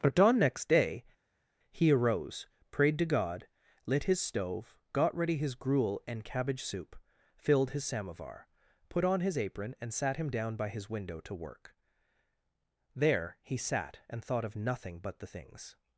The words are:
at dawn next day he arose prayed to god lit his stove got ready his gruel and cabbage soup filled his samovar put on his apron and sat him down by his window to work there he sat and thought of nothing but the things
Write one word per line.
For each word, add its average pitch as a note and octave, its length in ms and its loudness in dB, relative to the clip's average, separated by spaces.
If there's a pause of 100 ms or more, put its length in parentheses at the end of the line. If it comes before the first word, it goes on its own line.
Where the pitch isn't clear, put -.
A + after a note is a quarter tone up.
at C#3 120 2
dawn A3+ 240 6
next - 280 2
day B2 360 4 (680)
he D#3+ 180 4
arose A#2 560 2 (240)
prayed D3 280 2
to E3+ 60 2
god F#2+ 440 -2 (360)
lit C#3 200 0
his F#3 160 2
stove F#2+ 580 -4 (140)
got D3 200 2
ready E3+ 240 0
his C#3 200 -2
gruel B2+ 500 2
and A2+ 160 -6
cabbage C3 400 -4
soup - 320 -8 (400)
filled C3+ 360 4
his C#3+ 120 -4
samovar E2 640 -8 (420)
put F3 140 0
on F#3 180 2
his F3+ 160 0
apron G#2 440 -4
and A#2 120 -6
sat C3+ 240 0
him D#3 140 -2
down A2+ 240 -2
by G#2 140 -2
his G2+ 200 -6
window F#2+ 320 -4
to - 140 -8
work E2 400 -12 (1200)
there B2+ 480 0
he C3 140 -4
sat F#2 420 -4 (100)
and A#2 140 -8
thought A#2+ 220 -2
of G#2+ 100 -8
nothing G#2 460 -6
but F#2+ 180 -8
the G2 80 -10
things - 520 -16 (220)